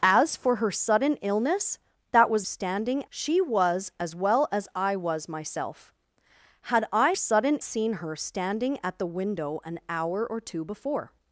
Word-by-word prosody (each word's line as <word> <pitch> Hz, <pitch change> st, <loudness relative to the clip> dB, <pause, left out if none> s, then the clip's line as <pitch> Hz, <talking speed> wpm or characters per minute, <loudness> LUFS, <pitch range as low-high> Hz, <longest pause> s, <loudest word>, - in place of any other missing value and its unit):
As 265 Hz, +11 st, +7 dB
for 250 Hz, -1 st, +2 dB
her 220 Hz, -1 st, 0 dB
sudden 230 Hz, +10 st, +3 dB
illness, 235 Hz, -, 0 dB, 0.3 s
that 230 Hz, -1 st, +8 dB
was 215 Hz, -4 st, +1 dB
standing. 205 Hz, +8 st, -2 dB
She 325 Hz, +6 st, +1 dB
was 190 Hz, -, +2 dB
as 170 Hz, -1 st, -5 dB
well 210 Hz, -, +3 dB
as 205 Hz, 0 st, -2 dB
I 195 Hz, +1 st, 0 dB
was 165 Hz, -4 st, -3 dB
myself. 155 Hz, -1 st, -7 dB, 0.7 s
Had 230 Hz, -2 st, +3 dB
I 275 Hz, -, +5 dB
sudden 275 Hz, -, +3 dB
seen 225 Hz, -1 st, -1 dB
her 160 Hz, -4 st, -7 dB
standing 210 Hz, -, -2 dB
at 185 Hz, +2 st, -4 dB
the 190 Hz, -, -1 dB
window 170 Hz, -4 st, -4 dB
an 165 Hz, +1 st, -8 dB
hour 170 Hz, +6 st, -1 dB
or 225 Hz, 0 st, -5 dB
two 165 Hz, -7 st, -7 dB
before? 275 Hz, -, -5 dB
205 Hz, 160 wpm, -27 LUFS, 180-235 Hz, 0.7 s, that